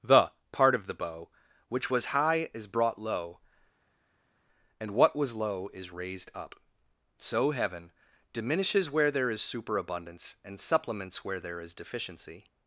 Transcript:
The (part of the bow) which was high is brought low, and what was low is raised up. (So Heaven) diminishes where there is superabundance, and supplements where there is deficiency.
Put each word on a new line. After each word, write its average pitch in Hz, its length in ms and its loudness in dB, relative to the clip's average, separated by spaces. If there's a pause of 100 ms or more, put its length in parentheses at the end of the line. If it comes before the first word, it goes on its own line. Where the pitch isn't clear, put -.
The 113 280 8 (200)
(part 131 220 6
of 101 140 -2
the 95 80 -4
bow) 85 340 -6 (400)
which 123 220 -2
was 123 160 0
high 160 480 0
is 113 100 -8
brought 113 320 0
low, 92 420 -4 (1400)
and 107 120 -6
what 131 220 6
was 139 200 0
low 104 400 -2
is 92 160 -10
raised 90 480 -8
up. 82 180 -8 (640)
(So 123 320 0
Heaven) 95 420 -4 (400)
diminishes 160 560 0
where 147 220 4
there 131 220 0
is 110 100 -2
superabundance, 87 1000 -4
and 98 160 -10
supplements 104 680 -2
where 95 140 -2
there 87 200 -6
is 85 140 -10
deficiency. 87 760 -10 (140)